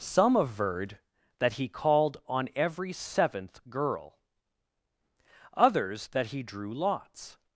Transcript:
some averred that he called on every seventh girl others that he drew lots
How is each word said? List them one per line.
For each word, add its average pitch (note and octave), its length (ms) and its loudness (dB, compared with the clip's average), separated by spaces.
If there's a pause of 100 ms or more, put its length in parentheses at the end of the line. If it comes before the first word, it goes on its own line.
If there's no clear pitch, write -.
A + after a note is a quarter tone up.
some A#3 340 6
averred G2+ 600 -2 (400)
that B2 160 2
he C3 160 -4
called D3+ 560 2
on B2+ 300 -2
every E3+ 360 -2
seventh - 680 -2 (100)
girl A2+ 480 -4 (1400)
others B2+ 540 2
that B2+ 260 -4
he C#3 80 -6
drew G#2 320 -8
lots - 640 -6 (180)